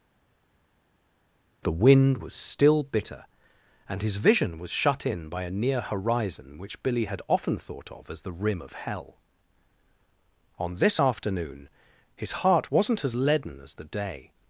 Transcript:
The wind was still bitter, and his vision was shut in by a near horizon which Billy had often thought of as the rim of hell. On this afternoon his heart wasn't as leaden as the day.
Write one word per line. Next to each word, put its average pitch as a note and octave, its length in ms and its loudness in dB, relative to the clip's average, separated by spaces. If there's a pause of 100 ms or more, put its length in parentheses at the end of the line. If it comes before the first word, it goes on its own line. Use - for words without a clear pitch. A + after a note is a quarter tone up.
(1600)
The F#2 80 0
wind C3+ 460 6
was D2 160 -10
still D3+ 500 2
bitter, - 400 -4 (640)
and F#2+ 140 -4
his G#2 160 -2
vision G#2+ 400 2
was F2 120 -10
shut - 360 0
in F2 240 -4
by F2+ 140 -4
a F2+ 60 -4
near A#2+ 300 0
horizon G2 760 -2
which F#2+ 240 -12
Billy A#2+ 240 0
had F#2+ 220 -6
often D3+ 300 0
thought C#2+ 320 -12
of - 200 -16
as D#2+ 120 -10
the F#2 100 -8
rim F#2+ 280 -2
of C#2 140 -14
hell. F2+ 420 -10 (1400)
On F2 180 -4
this E3 240 2
afternoon F2+ 720 -2 (480)
his - 160 -4
heart F3+ 380 2
wasn't G#3 340 2
as A#2 120 -2
leaden B2+ 480 0
as - 120 -14
the D#2+ 100 -12
day. E2 480 -6 (160)